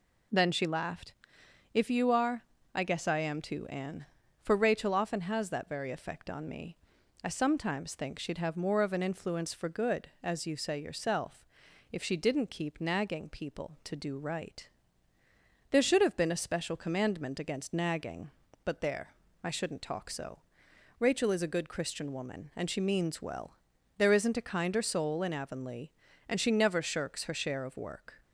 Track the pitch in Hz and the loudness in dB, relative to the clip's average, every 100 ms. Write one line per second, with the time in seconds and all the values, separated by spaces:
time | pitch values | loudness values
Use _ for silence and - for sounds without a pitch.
0 | _ _ _ 190 180 165 170 160 170 175 | _ _ _ 6 6 4 0 0 -2 -6
1 | - _ - - - - _ 220 226 240 | -12 _ -20 -20 -20 -20 _ 0 2 2
2 | 247 233 240 240 _ _ _ - 185 170 | 4 4 2 -2 _ _ _ -4 0 0
3 | - 156 156 147 - 147 - 139 139 170 | 2 2 0 -2 -4 -6 -6 -8 -8 -10
4 | 147 _ _ _ - 208 220 214 208 190 | -14 _ _ _ 0 4 6 4 2 2
5 | 214 214 175 220 196 139 - 143 135 - | 0 -2 -2 -2 -2 -4 -4 -6 -4 -6
6 | - - - - 156 - 175 - _ _ | -8 -10 -8 -8 -8 -8 -10 -14 _ _
7 | _ - - - 262 302 208 139 165 - | _ -10 -8 0 2 2 0 -2 -6 -6
8 | 139 143 - 170 170 165 180 208 202 185 | -6 -4 -6 -2 -2 0 2 2 2 2
9 | 185 190 190 170 170 - 170 165 240 170 | -2 -2 -2 -2 -4 -4 -4 -2 0 0
10 | - _ 180 170 165 151 - 147 160 160 | -4 _ -4 -4 -4 -4 -4 -4 -6 -4
11 | 226 190 117 - _ _ - - _ 175 | 0 0 -2 -12 _ _ -20 -20 _ -6
12 | - 180 220 277 226 - 151 - 165 185 | -2 2 4 2 -2 -4 -6 -2 0 0
13 | 208 160 151 - 151 - - 151 - 147 | 0 -4 -8 -10 -8 -8 -10 -12 -10 -6
14 | 151 139 151 165 - - - _ _ _ | -4 -4 -4 -4 -6 -14 -18 _ _ _
15 | _ _ _ _ _ _ _ 277 269 370 | _ _ _ _ _ _ _ 4 6 6
16 | 359 - 165 175 - 170 - 165 - 175 | 6 4 2 2 -2 -2 -2 -4 -2 2
17 | 214 180 135 143 151 139 - 170 170 165 | 2 0 -4 -4 -4 -6 -2 -2 0 -2
18 | 127 85 143 _ _ - - 165 151 131 | -4 -10 -12 _ _ -6 -6 -2 -2 -2
19 | - _ _ _ 170 - 175 151 - - | -10 _ _ _ -6 -2 -4 -4 -6 -8
20 | - - - - _ _ - - - _ | -6 -10 -10 -12 _ _ -20 -20 -20 _
21 | 240 262 226 185 170 175 160 - 160 - | 2 4 2 2 0 0 -2 -4 -4 -4
22 | 147 131 127 - 151 - 175 - 190 196 | -6 -6 -8 -10 -12 -4 -2 0 2 2
23 | 165 - - 65 52 _ _ _ _ - | 2 -2 -6 -6 -8 _ _ _ _ 4
24 | 202 208 226 233 - 185 175 208 226 180 | 8 8 6 0 -2 0 2 0 0 0
25 | 151 156 185 151 139 131 127 120 - _ | 0 0 -2 -2 -6 -8 -8 -10 -12 _
26 | _ - - 196 240 214 220 175 - 160 | _ -20 -4 0 4 6 6 4 0 -2
27 | 139 - - - 156 135 131 131 104 65 | -4 -6 -6 -2 -2 -2 -4 -8 -10 -10
28 | - - _ | -16 -20 _